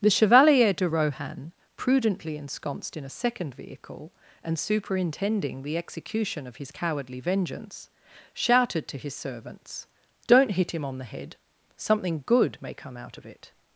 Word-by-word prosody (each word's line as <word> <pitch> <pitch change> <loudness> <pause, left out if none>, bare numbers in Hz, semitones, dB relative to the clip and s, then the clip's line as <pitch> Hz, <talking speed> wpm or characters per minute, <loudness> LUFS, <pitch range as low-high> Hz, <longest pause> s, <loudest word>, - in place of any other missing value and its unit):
The 210 - +5
Chevalier 240 +2 +7
de 180 -1 -1
Rohan, 150 -1 -3 0.2
prudently 220 - 0
ensconced 145 +1 -8
in 150 - -7
a 135 - -11
second 185 - -4
vehicle, - - -14 0.3
and 165 0 -4
superintending 195 -4 -2
the 150 +3 -4
execution 170 - -5
of 125 - -14
his 140 0 -11
cowardly 145 -6 -5
vengeance, 190 - -4 0.4
shouted 245 -10 +2
to - - -8
his 140 +1 -8
servants, 125 -5 -10 0.4
"Don't 250 -3 +7
hit 185 -1 -1
him 160 -4 -4
on 130 -1 -6
the 130 - -9
head; 115 - -11 0.4
something 180 -8 -1
good 240 0 +3
may - - -9
come 130 -5 -14
out 120 - -13
of - - -18
it." - - -18
170 Hz, 155 wpm, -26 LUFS, 145-215 Hz, 0.4 s, Chevalier